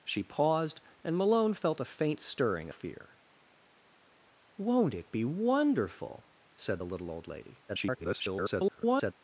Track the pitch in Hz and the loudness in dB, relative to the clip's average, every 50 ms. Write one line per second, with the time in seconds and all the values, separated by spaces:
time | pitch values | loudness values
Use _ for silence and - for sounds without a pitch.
0 | _ - - 104 95 - - - 147 156 160 160 165 156 - - - - - - | _ -4 -4 -4 -4 -4 0 2 2 2 4 2 0 -4 -6 -12 -20 -20 -20 -8
1 | - 170 165 180 196 208 226 226 220 214 202 - - 165 156 - 127 - - - | -4 -2 0 2 4 4 4 4 4 2 0 0 0 0 0 0 -4 -8 -2 -2
2 | 156 151 160 - - - - - 135 113 95 80 78 82 - - - 87 - - | 0 0 0 -2 -6 -10 -2 0 0 2 2 0 -4 -8 -10 -8 -8 -10 -10 -10
3 | - - - - _ _ _ _ _ _ _ _ _ _ _ _ _ _ _ _ | -18 -20 -20 -20 _ _ _ _ _ _ _ _ _ _ _ _ _ _ _ _
4 | _ _ _ _ _ _ _ _ _ _ _ - 196 233 240 254 220 143 101 87 | _ _ _ _ _ _ _ _ _ _ _ -4 0 2 4 4 4 4 2 -2
5 | 85 - - 110 113 127 160 190 220 240 262 285 302 294 269 147 101 82 - - | -8 -4 -2 0 0 0 0 2 2 2 4 4 4 4 4 4 2 0 -4 -10
6 | - 58 60 - - - _ _ _ _ _ - - - 101 85 87 87 92 87 | -10 -10 -10 -14 -18 -20 _ _ _ _ _ -8 -2 -2 -2 -2 -2 -6 -4 -6
7 | 90 85 80 82 80 82 76 - - - - - _ - 101 - - 98 127 - | -6 -6 -6 -8 -8 -10 -12 -12 -12 -16 -20 -20 _ -8 -6 -2 0 -2 -2 -2
8 | 82 85 101 - - 101 95 98 95 101 - 92 185 202 - - - 233 254 269 | -2 -4 -4 -2 -4 -4 -2 -2 -2 0 0 0 0 0 0 0 0 2 2 2
9 | - 101 - _ | 0 -2 -4 _